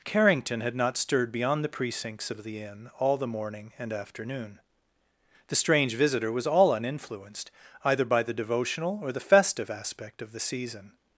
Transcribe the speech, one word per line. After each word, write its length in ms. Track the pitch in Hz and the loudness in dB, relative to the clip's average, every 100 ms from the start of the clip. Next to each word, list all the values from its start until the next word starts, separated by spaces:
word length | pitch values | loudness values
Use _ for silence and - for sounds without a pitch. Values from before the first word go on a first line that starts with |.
Carrington 580 | - 208 214 151 - 117 | 0 6 6 6 0 -2
had 140 | 120 | -2
not 220 | 123 123 - | 0 0 0
stirred 340 | - 135 117 | 2 2 2
beyond 320 | 117 123 151 | 0 0 0
the 60 | 151 | -2
precincts 640 | - 123 - 117 107 - | -4 -6 -4 -8 -10 -8
of 120 | 107 | -8
the 180 | 110 107 | -10 -10
inn 280 | 104 101 120 - | -12 -14 -20 0
all 180 | 135 139 | 0 2
the 100 | 127 | -2
morning 460 | 110 107 107 107 - | -4 -6 -10 -16 -12
and 160 | 117 | -6
afternoon. 640 | 107 101 - 113 135 110 101 _ _ _ _ _ _ _ _ _ | -6 -8 -10 -10 -8 -10 -16 _ _ _ _ _ _ _ _ _
The 80 | |
strange 400 | 180 - 151 135 | -2 4 2 2
visitor 360 | 113 147 123 110 | 2 2 2 -2
was 160 | 120 147 | -2 2
all 240 | 165 190 | 4 6
uninfluenced 800 | 113 117 147 - 104 101 104 - _ - - | 4 -2 -8 -10 -14 -12 -14 -14 _ -20 -4
either 220 | 139 135 | 0 2
by 180 | 120 120 | 4 2
the 100 | 113 | 2
devotional 680 | 113 110 120 123 - 170 208 | -4 -2 -2 -2 -4 -6 -4
or 100 | 147 | -6
the 80 | 123 | -8
festive 540 | - 196 190 - 107 | 8 8 8 -2 -6
aspect 500 | 104 104 - 107 - | -6 -8 -8 -14 -12
of 120 | 110 | -12
the 80 | 113 | -6
season. 520 | - 127 123 110 98 _ _ | -4 -4 -6 -10 -16 _ _